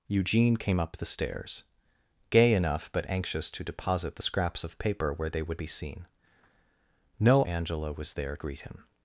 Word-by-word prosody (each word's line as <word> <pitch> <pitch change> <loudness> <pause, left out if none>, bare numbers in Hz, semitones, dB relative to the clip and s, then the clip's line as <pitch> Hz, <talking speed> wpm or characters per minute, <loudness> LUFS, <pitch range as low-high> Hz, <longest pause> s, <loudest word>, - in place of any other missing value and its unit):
Eugene 110 +4 +4
came 95 -5 0
up 85 -1 -4
the - - -6
stairs, - - -2 0.7
gay 115 +1 +8
enough 80 -7 0
but - - -3
anxious 95 -1 -1
to - - -8
deposit 90 -3 -3
the - - -2
scraps 85 -3 +1
of 85 0 -10
paper 80 -9 -1
where 80 +1 -4
they 80 -1 -3
would 80 +1 -6
be 80 - -7
seen. 80 +3 -4 1.1
No 130 +5 +7
Angela 80 -3 -4
was 75 0 -3
there 70 0 -5
greet 70 -3 -8
him. - - -16
85 Hz, 175 wpm, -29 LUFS, 80-100 Hz, 1.1 s, gay